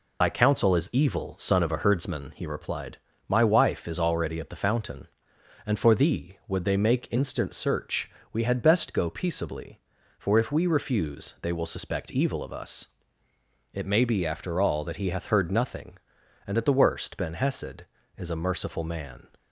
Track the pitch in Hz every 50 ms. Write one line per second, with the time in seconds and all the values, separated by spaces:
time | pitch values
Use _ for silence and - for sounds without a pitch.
0 | _ _ _ _ 90 87 - - 120 135 143 - - 98 90 87 82 - - 135
1 | 156 131 87 82 - 78 76 - - - 101 90 87 78 80 76 - 101 101 85
2 | - - 82 71 71 73 - - 87 78 76 73 - - 85 76 71 64 - _
3 | _ _ _ _ _ - - 110 117 107 104 120 139 107 76 - - 85 82 80
4 | 85 85 85 82 82 78 82 80 80 - - - - 98 110 120 - - 71 71
5 | 73 - _ _ _ _ _ _ _ _ - - - - 107 - - 117 110 95
6 | 135 175 120 78 73 82 - _ _ - 95 92 87 98 98 98 104 110 127 123
7 | - - - 123 143 - - 127 104 - - - - 139 127 80 - - - -
8 | - - - - - _ - 110 113 120 123 123 - 156 170 175 - - - 101
9 | 87 85 - - - 175 - - 87 76 69 65 - - - _ _ _ _ _
10 | _ _ _ _ - 101 104 113 113 - 143 156 180 180 165 139 - - 127 104
11 | 82 73 71 69 - - - _ - 85 87 82 85 - - 87 - _ 82 73
12 | - - - 123 165 139 85 76 71 67 - 64 - - - - - _ _ _
13 | _ _ _ _ _ _ _ _ _ _ _ _ _ _ - 101 90 92 101 110
14 | 127 117 117 95 85 78 78 - - 90 82 90 101 92 76 76 78 80 80 82
15 | 98 92 92 92 - - 110 101 90 80 95 110 127 - - 73 - - - -
16 | _ _ _ _ _ _ _ _ _ - 98 113 110 - 131 131 131 82 - -
17 | - - - - 92 80 82 87 131 139 127 - - 69 - - - _ _ _
18 | _ _ _ - 95 80 82 80 85 92 90 - - 85 - 87 80 80 82 80
19 | 73 67 62 58 - _ - _ _ _